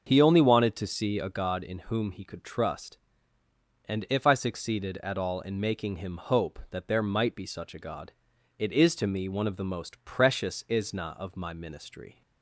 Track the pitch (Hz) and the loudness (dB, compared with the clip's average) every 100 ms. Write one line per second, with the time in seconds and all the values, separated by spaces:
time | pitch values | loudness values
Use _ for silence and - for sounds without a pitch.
0 | - 135 151 170 135 120 117 - 101 - | 4 6 8 8 8 8 6 0 -8 -4
1 | 107 104 95 98 92 92 - 92 - 113 | -2 -2 -4 -4 -2 -2 -6 -12 -6 -4
2 | 107 - 98 90 - - 107 73 - - | -4 -8 -14 -16 -8 -2 0 -2 -12 -20
3 | _ _ _ _ _ _ _ _ - 107 | _ _ _ _ _ _ _ _ -6 -6
4 | - 135 143 135 123 - - 107 95 90 | -2 2 2 2 0 -4 -4 -4 -4 -6
5 | 92 98 92 92 - 98 107 110 104 87 | -6 -4 -2 -4 -6 -4 -2 -2 -4 -6
6 | 95 87 - 123 87 - - - - 113 | -6 -8 0 2 2 -6 -10 -10 -2 0
7 | 107 104 117 - 92 - 82 - 82 76 | 2 0 0 -4 -10 -10 -12 -12 -12 -12
8 | 82 _ _ _ _ _ 107 123 165 - | -14 _ _ _ _ _ 0 4 4 4
9 | 101 95 95 98 107 92 92 90 - - | 0 0 -2 -2 -2 -2 -4 -6 -8 -16
10 | - - 131 - 95 - - 117 101 95 | -12 4 4 4 -4 -6 -2 -2 -2 -6
11 | 80 - 95 92 85 82 82 73 - - | -6 -8 -12 -8 -8 -8 -12 -12 -16 -18
12 | 57 _ _ _ | -18 _ _ _